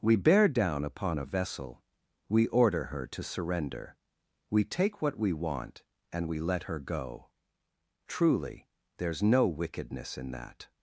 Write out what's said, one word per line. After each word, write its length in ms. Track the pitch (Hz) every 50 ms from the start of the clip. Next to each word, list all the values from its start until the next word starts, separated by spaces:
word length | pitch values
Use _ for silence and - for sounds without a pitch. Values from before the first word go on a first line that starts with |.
| -
We 120 | 110 113
bear 320 | 101 87 151 185 208 214
down 360 | 180 123 120 101 87 76 71 73
upon 360 | 73 - - 101 90 82 73
a 60 | 67
vessel; 580 | 69 87 92 92 - - - 67 62 - _ _ _ _ _ _ _ _ _ _
we 200 | _ 107 113 113
order 380 | - - 123 123 107 87 82 67
her 200 | 62 69 69 64
to 160 | 62 - -
surrender; 760 | - - - - 87 85 90 87 76 69 - 57 53 - - _ _ _ _ _ _ _ _ _ _ _
we 140 | 107 107 104
take 360 | - - - 185 214 - -
what 160 | 156 147 -
we 160 | - 107 98
want, 520 | 85 76 82 80 71 64 58 55 _ - _ _ _ _ _ _
and 160 | - 87 87
we 120 | 80 82 78
let 240 | 80 85 90 87
her 180 | - - 85 76
go. 520 | 67 - 87 78 65 64 60 55 - _ _ _ _ _ _ _ _ _ _ _ _ _ _ _ _
Truly, 600 | - - - 170 165 135 90 71 62 53 55 _ _ _ _ _ _ _
there's 240 | - 87 85 82 76
no 240 | 101 107 120 131 123
wickedness 720 | 95 78 76 85 80 - - 71 60 64 64 - - -
in 140 | - 65 65
that! 380 | 62 62 58 53 - _ - _ _ _